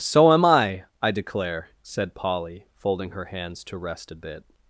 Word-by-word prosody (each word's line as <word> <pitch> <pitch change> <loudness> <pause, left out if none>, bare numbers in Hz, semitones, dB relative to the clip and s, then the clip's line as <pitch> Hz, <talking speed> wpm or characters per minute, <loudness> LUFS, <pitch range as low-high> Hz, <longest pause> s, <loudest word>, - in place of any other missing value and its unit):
"So 160 +2 +8
am 160 +2 +6
I, 110 - +5
I - - +2
declare," 85 -5 -5
said - - -6
Polly, 90 0 -6
folding 95 -2 -4
her 90 0 -9
hands 85 -1 -10
to 95 - -11
rest 85 -2 -10
a - - -13
bit. 80 - -14
95 Hz, 180 wpm, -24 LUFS, 85-100 Hz, -, So